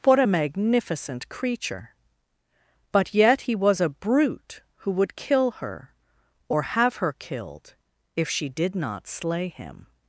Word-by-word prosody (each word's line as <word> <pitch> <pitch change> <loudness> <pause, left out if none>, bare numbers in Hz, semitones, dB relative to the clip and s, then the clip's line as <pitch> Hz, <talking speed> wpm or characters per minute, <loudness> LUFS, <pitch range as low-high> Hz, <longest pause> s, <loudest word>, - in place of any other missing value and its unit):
What 265 0 +8
a 270 - +6
magnificent 170 - 0
creature! 245 -2 -5 1.0
But 200 0 +3
yet 220 +6 +7
he 240 - -1
was 200 -2 +3
a 175 - +3
brute 235 - 0 0.2
who 200 - -3
would 195 +1 0
kill 260 -3 +2
her 215 - -11 0.5
or 150 - +1
have 240 +8 +2
her - - -1
killed - - -11 0.4
if 165 -1 -1
she 145 - -1
did 170 +8 -2
not 120 - -5
slay 170 +9 -3
him. 80 - -15
195 Hz, 145 wpm, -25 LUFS, 160-240 Hz, 1.0 s, What